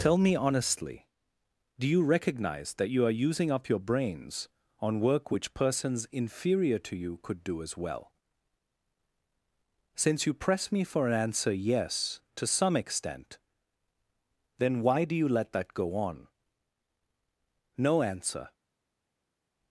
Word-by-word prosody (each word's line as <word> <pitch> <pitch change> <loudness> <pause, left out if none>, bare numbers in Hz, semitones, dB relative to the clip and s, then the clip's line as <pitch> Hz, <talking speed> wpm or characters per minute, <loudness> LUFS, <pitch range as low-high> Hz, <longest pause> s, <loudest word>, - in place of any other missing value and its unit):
Tell 160 +2 +6
me 190 -1 +6
honestly, 135 -4 0 0.7
do 125 - -3
you 170 +6 +4
recognize 115 - 0
that - - -1
you 125 -1 +3
are 115 - +4
using 150 +7 +1
up 130 -1 -2
your - - +3
brains 110 - -3 0.3
on 110 0 -1
work 135 +6 +2
which - - -2
persons 130 -3 0
inferior 130 - 0
to 100 - -9
you 90 -1 -7
could 85 - -8
do 85 -3 -5
as 80 0 -8
well?" - - -7 1.8
"Since 155 -2 +2
you 155 - +2
press 190 +4 0
me 200 -2 +2
for 155 -7 0
an 120 - +2
answer 110 -1 +1
yes, 110 +6 0
to - - -4
some - - +4
extent." - - -4 1.2
"Then 125 -1 +1
why 130 +7 +4
do 165 - -5
you 160 -3 +2
let 115 -3 +1
that 95 -1 -4
go 85 +2 -2
on?" 100 -6 -4 1.5
No 150 +6 +4
answer. 95 - -3
125 Hz, 135 wpm, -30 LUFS, 105-155 Hz, 1.8 s, Tell